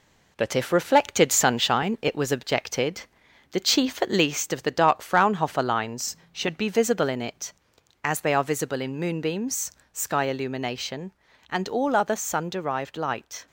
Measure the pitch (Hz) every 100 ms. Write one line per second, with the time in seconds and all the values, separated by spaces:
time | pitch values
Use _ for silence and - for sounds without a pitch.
0 | _ _ _ - 113 131 - 175 - 277
1 | - - 151 - 135 117 - 123 170 226
2 | 143 - 135 135 - 127 - - 139 180
3 | - _ _ _ _ 190 - - 254 -
4 | - 196 151 147 - 151 151 135 160 -
5 | - 180 202 196 156 - 127 113 110 120
6 | - - _ - 185 165 214 226 226 208
7 | 143 123 120 _ - _ _ _ _ _
8 | 147 156 156 139 139 147 143 131 131 139
9 | 175 160 156 180 247 - - _ _ -
10 | - 143 135 131 135 131 131 123 - 131
11 | 185 _ _ _ _ 180 190 233 277 233
12 | 202 214 - 160 170 185 151 131 135 160
13 | 151 113 _ - -